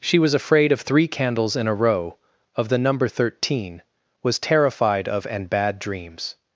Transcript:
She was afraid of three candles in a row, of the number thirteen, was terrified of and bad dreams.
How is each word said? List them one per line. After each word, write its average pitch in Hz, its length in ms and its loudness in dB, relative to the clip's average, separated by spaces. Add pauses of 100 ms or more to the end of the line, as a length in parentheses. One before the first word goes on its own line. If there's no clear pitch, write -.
She - 140 2
was 156 160 4
afraid 151 380 4
of 131 100 2
three 156 260 2
candles 117 480 -2
in 117 120 -2
a 110 80 0
row, 101 420 0 (380)
of 113 140 -4
the 123 100 2
number 131 280 0
thirteen, 110 760 -4 (400)
was 123 160 -2
terrified 120 680 2
of 104 200 -4
and 98 200 -6
bad 101 300 -2
dreams. 87 600 -10 (180)